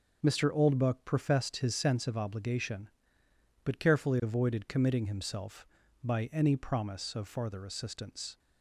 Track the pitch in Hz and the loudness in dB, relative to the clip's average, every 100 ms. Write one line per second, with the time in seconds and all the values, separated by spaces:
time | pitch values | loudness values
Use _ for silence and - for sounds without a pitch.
0 | _ _ 147 - 147 151 151 135 131 123 | _ _ 0 2 0 4 4 4 2 0
1 | - 135 - 139 - - 127 - 143 123 | -2 -2 2 0 0 -4 -2 0 0 0
2 | - 113 104 107 107 123 - 101 107 _ | -2 -4 -4 -4 -2 -2 -4 -8 -10 _
3 | _ _ _ _ _ _ - 127 165 151 | _ _ _ _ _ _ -6 2 4 4
4 | 143 127 113 120 123 113 104 135 131 127 | 4 0 2 2 2 0 -2 2 2 2
5 | 104 101 - 104 95 - - _ _ _ | -2 -4 -6 -8 -10 -14 -20 _ _ _
6 | 120 113 113 156 151 139 - 123 104 98 | -2 -2 -2 2 4 2 0 -2 -2 -6
7 | - 113 101 - 117 98 98 - 110 - | -8 -8 -6 -6 -6 -8 -10 -10 -10 -10
8 | 101 - - - _ _ | -12 -12 -14 -14 _ _